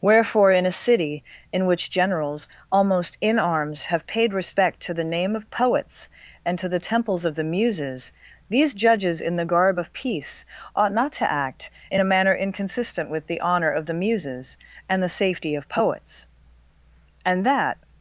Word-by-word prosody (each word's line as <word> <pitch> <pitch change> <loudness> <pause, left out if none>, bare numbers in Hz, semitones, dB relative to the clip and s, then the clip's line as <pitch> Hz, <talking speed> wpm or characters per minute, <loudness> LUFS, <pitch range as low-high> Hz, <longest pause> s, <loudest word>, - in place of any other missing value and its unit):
Wherefore, 215 -1 +6
in 185 -1 +4
a 185 - +2
city 165 -8 +2 0.3
in 185 0 +1
which 175 -1 +1
generals, 160 -6 0 0.2
almost 190 -3 +2
in 220 +2 +2
arms, 155 -6 0
have 165 -2 -2
paid 225 -1 +1
respect 190 -1 +1
to 175 - -4
the 165 - -2
name 175 +6 -1
of 220 0 -9
poets 250 0 -1 0.3
and 175 +1 -1
to 185 - -3
the 180 0 -1
temples 210 -2 0
of 165 -3 -1
the 160 - -2
Muses, 160 - 0 0.4
these 280 +7 +3
judges 200 -6 +3
in 170 - -2
the 170 -1 -1
garb 180 +2 +3
of 175 -1 -5
peace 260 - -3 0.3
ought 205 0 +3
not 240 +7 0
to - - 0
act 140 -3 -4 0.2
in 195 - +2
a 190 0 +2
manner 190 0 +5
inconsistent 195 -1 -2
with 155 0 -6
the 170 0 -5
honor 175 -3 +2
of 155 +2 -3
the 165 - -4
Muses 165 - -2 0.3
and 190 0 0
the 180 - 0
safety 175 -5 +2
of 145 - -6
poets. - - -2 1.0
And 185 +1 +2
that 275 +1 +2
185 Hz, 175 wpm, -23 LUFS, 165-200 Hz, 1.0 s, Wherefore